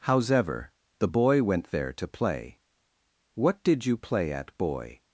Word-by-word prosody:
Howsever, 130 -1 +2 0.3
the - - +3
boy 130 +3 +4
went 95 -5 -1
there 65 -3 -2
to - - -7
play. - - -4 0.8
What 175 - +1
did 155 -9 +3
you 120 -2 +2
play 80 -8 -2
at, 70 -1 -8
boy?" 60 +1 -5
120 Hz, 150 wpm, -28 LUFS, 85-135 Hz, 0.8 s, boy